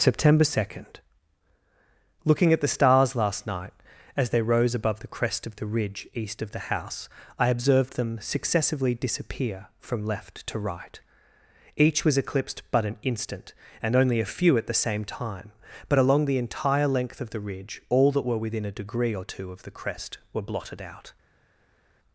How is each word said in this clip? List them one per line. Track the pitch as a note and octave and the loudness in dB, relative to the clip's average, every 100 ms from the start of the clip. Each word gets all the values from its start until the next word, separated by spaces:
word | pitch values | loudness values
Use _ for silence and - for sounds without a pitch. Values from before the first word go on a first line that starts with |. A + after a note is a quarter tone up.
"September | - - D3 D3+ | 2 4 4 6
second. | D#3 - G2+ - - - _ _ _ _ _ _ _ _ _ _ _ _ | 4 2 -4 -8 -16 -20 _ _ _ _ _ _ _ _ _ _ _ _
Looking | D3+ D3+ E3+ | 2 4 6
at | D#3+ | 4
the | C#3+ | 2
stars | - C3+ C3 C3 | 4 6 6 4
last | B2 G#2 - | 2 0 -2
night | - F#2 F#2 _ - - - - | -6 -6 -6 _ -20 -20 -8 -2
as | B2 | 0
they | A#2+ | 2
rose | A2+ A#2 A#2+ | 2 4 4
above | A#2 A2 G#2 | 2 -2 -2
the | - | -10
crest | - A#2 - | -4 -4 -2
of | A#2+ G2+ | -10 -8
the | G#2+ | -4
ridge | A2+ G#2 G2 - | -2 -2 -6 -10
east | A#2 G#2+ - | -8 -8 -8
of | G2 | -8
the | G2 - | -8 -4
house, | F#2+ F#2 - - - - - | -4 -4 -12 -14 -20 -20 0
I | B2 | 2
observed | A#2+ B2 C3 C3 - | 2 4 4 2 -2
them | A#2 A2+ | -4 -6
successively | - - - E3 D#3 C#3+ C3 | -6 -4 0 0 0 0 -2
disappear | A#2+ B2 - - - B2 F#2+ G2 _ | -2 -4 -6 -8 -4 -4 -6 -14 _
from | - A2+ | -6 -4
left | G#2 G2+ - - - | -2 -4 -8 -14 -8
to | A#2 | -6
right. | G2+ E2+ - - _ _ _ _ _ _ - | -6 -6 -12 -20 _ _ _ _ _ _ -20
Each | - D3+ - | 2 4 4
was | D#3+ C3+ | 2 2
eclipsed | - C3+ - - - | 0 -2 -2 -12 -2
but | A#2 | 0
an | G#2+ G#2+ | 0 -4
instant, | C3 A#2 - F#2+ - - - - | -4 -4 -6 -10 -12 -20 -20 -6
and | A2+ | 2
only | B2+ C3 A#2 | 4 4 2
a | |
few | G#2 - F3 B2 | -2 2 4 4
at | |
the | - | 2
same | A#2 A#2+ G#2 | -2 -2 -4
time, | G#2+ - A#2 F#2+ G#2+ _ - - - | -6 -8 -8 -8 -14 _ -20 -20 0
but | C3+ | 4
along | C3 C#3+ | 4 4
the | C#3+ C3 | 2 -2
entire | A#2+ - C#3 C#3+ D3 | -4 -4 0 0 2
length | C3 B2+ - | 0 -2 -8
of | A#2+ | -10
the | A2 | -8
ridge | G2+ F#2+ G2 - _ | -8 -10 -12 -16 _
all | B2+ C#3 | 4 4
that | C#3 | 4
were | B2 A2+ | -2 -2
within | A2 G#2+ | -2 -4
a | G#2 | -6
degree | G2+ G#2 A#2 A#2+ | -8 -6 -2 -2
or | G2+ F#2 | -2 -8
two | - F#2+ | -10 -10
of | F2+ | -10
the | - | -14
crest | - G#2 F2+ - - _ | -8 -8 -8 -14 -16 _
were | A2 | -8
blotted | G2+ G2 - G2 | -6 -8 -8 -12
out. | F2+ F2+ - _ _ _ _ _ _ _ _ _ _ | -14 -16 -20 _ _ _ _ _ _ _ _ _ _